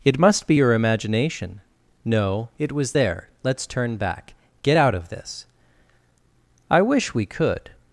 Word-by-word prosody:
"It 140 0 +3
must 200 +4 +5
be 160 - +5
your 135 -5 +5
imagination." 110 - -1 0.4
"No. 110 0 -1
It 150 -2 -3
was 145 -4 -2
there. - - -1
Let's 130 0 -2
turn 120 -3 -4
back. 100 -2 -6 0.3
Get - - +4
out - - +5
of 85 -1 -8
this." - - -12 1.2
"I 165 - +6
wish 255 +3 +1
we 115 -4 -1
could." - - -3
120 Hz, 150 wpm, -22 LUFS, 110-145 Hz, 1.2 s, I